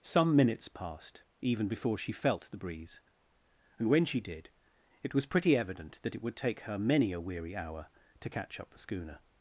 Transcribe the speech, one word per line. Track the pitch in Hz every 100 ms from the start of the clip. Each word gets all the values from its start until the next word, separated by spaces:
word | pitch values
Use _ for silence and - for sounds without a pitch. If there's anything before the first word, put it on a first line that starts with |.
Some | - 175 165
minutes | 143 123 110 -
passed | - 90 78 - - _ _
even | 127 110 104
before | 107 120 107
she | -
felt | - 139 101 -
the | 98
breeze, | 92 82 82 - _ _ _ _ _ _ _ _
and | 113
when | 151 170
she | 127
did | 98 80 - _ _ _ _ _
it | 131
was | 139 -
pretty | 180 170 131
evident | 95 90 80 -
that | 113 107
it |
would | 117 -
take | 127 107
her | - 101
many | 107 147 110
a | 87
weary | 87 87 82 98
hour | 80 80 78 _ _ _
to | -
catch | 117 - -
up | -
the | -
schooner. | - 95 78 73 _ _